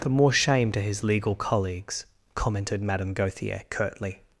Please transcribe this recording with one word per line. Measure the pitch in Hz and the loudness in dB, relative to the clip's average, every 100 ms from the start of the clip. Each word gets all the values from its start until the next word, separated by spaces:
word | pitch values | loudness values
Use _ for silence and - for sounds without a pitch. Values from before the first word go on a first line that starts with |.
"The | 143 | 2
more | 135 143 | 4 6
shame | 123 - 131 113 | 4 4 4 4
to | 107 | 0
his | 104 101 | -2 -2
legal | 107 104 107 | 2 2 0
colleagues!" | 98 - 110 95 90 - - - _ _ | -2 0 0 0 -6 -8 -10 -10 _ _
commented | - 123 101 101 104 | -4 -2 -2 -2 -2
Madame | 101 95 95 | -2 -2 -2
Gauthier | 95 95 - 104 98 - | -2 -2 -2 -6 -8 -8
curtly. | - 104 - 98 95 _ _ | -4 -4 -4 -8 -8 _ _